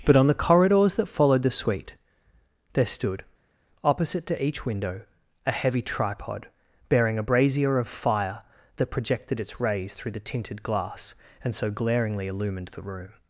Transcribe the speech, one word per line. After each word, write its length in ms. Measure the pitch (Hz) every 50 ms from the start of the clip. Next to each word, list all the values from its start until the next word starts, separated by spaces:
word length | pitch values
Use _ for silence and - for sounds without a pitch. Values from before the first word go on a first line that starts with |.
| -
But 120 | - 135
on 120 | 135 135
the 60 | 143 143
corridors 600 | - - - 170 175 180 190 202 196 202 196 -
that 100 | - 202
followed 380 | - - - 151 139 135 131 123
the 80 | 131
suite, 440 | - - - 120 101 82 - - - _ _ _ _ _ _ _ _ _ _ _ _ _ _ _ _
there 140 | 143 123
stood, 360 | - - - - 104 95 95 - _ _ _ _ _ _ _ _ _ _ _ -
opposite 420 | 143 143 - 170 - - 180 160
to 200 | - 170 - 139
each 200 | 147 143 - -
window, 360 | 127 107 98 101 92 92 95 - _ _ _ _ _ _ _ _
a 60 | 131
heavy 300 | 120 - - 131 123 127
tripod, 680 | 117 - - - 117 101 101 - - - 104 98 - - _ _ _ _ _ _ _ _
bearing 280 | 139 120 117 113 110
a 60 | 110 107
brazier 540 | 117 127 123 135 139 131 143 139 139 135
of 100 | 127 120
fire 540 | - - - - 127 110 104 101 95 101 - - _ _ _ _ _ _
that 160 | - - -
projected 480 | - 123 110 - 127 110 - - 135 113
its 220 | 101 - - -
rays 320 | 123 110 104 98 92 95 -
through 180 | - - 117
the 80 | 101 107
tinted 420 | - - - 120 107 - 107 104
glass 520 | - - 110 98 92 92 - - - - - - - - - _
and 140 | - 123 107
so 140 | - - 107
glaringly 580 | 107 110 117 113 117 120 113 107 104 101 95
illumined 400 | 95 95 98 104 101 95 92 90 87
the 120 | - 95
room. 340 | 90 98 95 92 90 92 - _ _